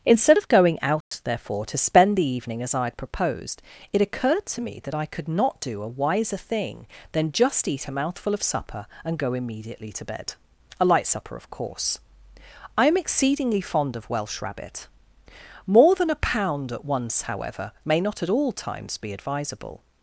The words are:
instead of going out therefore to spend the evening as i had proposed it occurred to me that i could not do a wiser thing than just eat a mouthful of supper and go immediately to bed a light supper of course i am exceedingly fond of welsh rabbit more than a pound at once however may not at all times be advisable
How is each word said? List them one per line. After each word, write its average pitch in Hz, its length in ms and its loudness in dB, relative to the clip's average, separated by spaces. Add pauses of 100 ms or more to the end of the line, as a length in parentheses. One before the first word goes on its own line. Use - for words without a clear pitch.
instead 262 340 8
of 403 100 2
going 180 340 6
out 147 440 -2
therefore 110 400 -4
to - 120 -6
spend 190 380 6
the 180 120 2
evening 120 360 -4
as 127 100 -4
i 127 120 0
had 120 120 -4
proposed - 640 -6 (320)
it 202 80 2
occurred 269 460 0
to - 140 -8
me 208 240 -8
that 139 100 -6
i 147 100 -2
could 147 220 -8
not 180 320 0
do 104 240 -6
a 110 60 -6
wiser 160 480 -2
thing 117 500 -6 (240)
than 156 220 0
just - 340 0
eat 143 220 -4
a 135 40 -8
mouthful 170 420 -4
of 202 80 -6
supper - 440 -6 (160)
and 165 160 -4
go 127 140 -2
immediately 113 600 -6
to - 120 -10
bed - 300 -10 (440)
a 185 60 2
light 175 220 4
supper - 280 -6
of - 160 -14
course - 480 -8 (760)
i 233 100 4
am 330 100 4
exceedingly 269 640 0
fond 143 360 -2
of 110 120 -12
welsh 107 320 -4
rabbit - 460 -10 (800)
more 277 300 10
than 330 140 0
a 302 40 2
pound 147 560 -2
at - 140 -8
once 127 380 -2
however 110 500 -6 (120)
may 156 140 2
not 202 240 -2
at 170 80 -2
all 269 220 0
times 104 440 -8
be 104 160 -8
advisable 139 680 -8 (220)